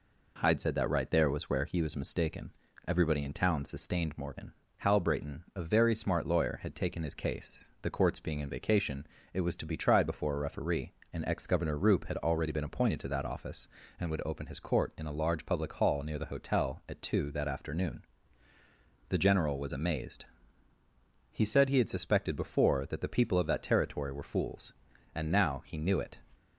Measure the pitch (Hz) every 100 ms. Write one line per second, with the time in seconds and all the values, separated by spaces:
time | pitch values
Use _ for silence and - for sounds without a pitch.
0 | _ _ _ - 82 82 82 71 60 71
1 | 65 80 76 73 - 67 71 87 78 69
2 | - - 80 - - - _ - - 87
3 | 78 73 71 - 92 76 71 - - 90
4 | 82 - 69 - 82 - _ _ 101 104
5 | 85 73 73 73 - - 82 107 117 110
6 | - 85 65 85 65 - 80 - 90 85
7 | 78 - - 62 - - - _ 87 -
8 | 92 - - 73 71 - - 107 - 69
9 | 73 - _ 95 87 - 80 80 - 110
10 | 78 - 76 71 73 - 76 82 - _
11 | - 82 80 85 - 87 80 76 101 92
12 | - - 82 82 78 73 73 - 123 73
13 | 69 71 60 64 - - - - - -
14 | 85 78 - 78 73 - - 117 82 -
15 | 80 73 80 82 - 82 78 - 101 71
16 | 76 76 76 69 - 101 69 69 - -
17 | - 101 73 73 71 69 - 80 90 -
18 | - _ _ _ _ _ _ _ _ _
19 | _ 90 95 98 78 69 71 69 82 73
20 | 57 - - _ - _ _ _ _ _
21 | _ _ _ - 107 139 135 135 110 -
22 | - 104 - 76 82 - 107 69 71 78
23 | - - 117 90 80 78 - 92 76 -
24 | 69 69 - 95 67 - - - _ _
25 | _ 80 78 95 87 67 - 76 82 87
26 | - - - - _